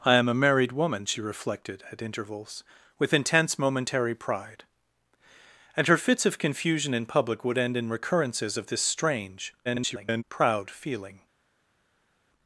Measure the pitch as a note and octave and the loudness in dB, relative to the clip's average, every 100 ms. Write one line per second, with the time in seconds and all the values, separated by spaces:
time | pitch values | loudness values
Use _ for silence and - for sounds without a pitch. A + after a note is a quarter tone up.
0 | C3+ B2 A#2+ A#2+ C#3 C3+ B2+ B2+ E3 G#2 | 6 6 6 4 4 4 2 0 -2 -2
1 | G2+ - G#2+ G#2 - G#2 - G2 - G#2+ | -4 -4 -6 -6 -4 -6 -8 -14 -14 -10
2 | A2+ A2 G#2 G#2 G#2+ - - - _ _ | -8 -8 -8 -10 -12 -16 -18 -20 _ _
3 | C#3+ D3+ B2+ E3 D#3+ - C3+ C3 B2+ C3+ | 2 2 4 2 2 0 0 0 -2 0
4 | A#2+ A2+ - G#2 G#2 A2 - _ _ _ | 0 -2 -4 -4 -6 -20 -20 _ _ _
5 | _ _ _ - - - - - D3+ E3 | _ _ _ -20 -20 -20 -6 0 4 4
6 | - B3 G3+ - D#3 C#3 E3+ D#3+ C#3+ A#2+ | 6 2 2 0 -2 0 0 0 0 -2
7 | A#2 D3+ C3 A2 B2 B2 B2 B2 A2+ A2+ | 0 0 0 -2 0 0 0 0 -2 -4
8 | - F3+ C3+ - G#2+ A2+ G#2 A#2+ - - | 0 0 0 -4 -4 -6 -6 -2 -2 0
9 | D#3+ B2 G2 F#2+ - _ B2 B2 B2 G#2+ | 0 -2 -6 -12 -14 _ -4 -2 -4 -6
10 | G#2 A2+ A2+ - C#3+ G#2+ G2 - D#3 A#2 | -4 -4 -6 2 2 2 -4 -12 -8 -8
11 | G2 G2 _ _ _ _ _ _ _ _ | -8 -16 _ _ _ _ _ _ _ _
12 | _ _ _ _ | _ _ _ _